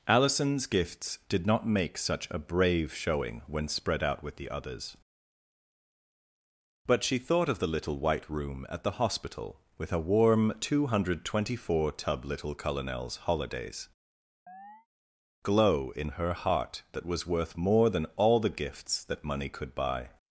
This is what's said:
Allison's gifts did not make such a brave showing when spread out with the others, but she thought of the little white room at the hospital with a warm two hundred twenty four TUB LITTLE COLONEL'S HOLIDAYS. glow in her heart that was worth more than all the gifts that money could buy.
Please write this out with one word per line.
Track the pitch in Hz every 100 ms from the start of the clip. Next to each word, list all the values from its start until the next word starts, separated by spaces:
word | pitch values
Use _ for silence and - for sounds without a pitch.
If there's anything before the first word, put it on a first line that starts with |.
| -
Allison's | 117 139 139 143 143
gifts | - 98 85 - - - _
did | 101
not | 90 110 113
make | 104 82 -
such | - 76 -
a | 85
brave | 76 87 90 85 78
showing | - - 76 60 58 -
when | 76 76
spread | - - 78
out | 73 71
with | 73 -
the | 65
others, | 71 65 60 - - _ _ _ _ _ _ _ _ _ _ _ _ _ _ _ _ _ _ -
but | 120
she | - 127
thought | - 170 170
of | 107
the | 87
little | 80 - 71
white | 76 78 -
room | 76 71 67 -
at | 87
the | 107 -
hospital | 110 - - - 53 - _ -
with | 82
a | 85
warm | 80 107 113 110 110 -
two | - 147 143
hundred | 107 92 82 -
twenty | 107 107 120
four | - 82 76
TUB | - - 71 67
LITTLE | 71 76 73
COLONEL'S | 78 69 65 62 62 -
HOLIDAYS. | - 82 64 65 55 - - _ _ _ _ _ - 185 202 - _ _ _ _ _ _
glow | - 104 107 76 65
in | - 76 76
her | 87
heart | 87 98 82 - - _
that | -
was | 85 85 85
worth | 85 82 -
more | 92 110 113
than | 95 78 -
all | 107 117
the | 107
gifts | - 71 - - -
that | - 82
money | 76 69 69
could | - 67
buy. | 69 65 64 62 _ _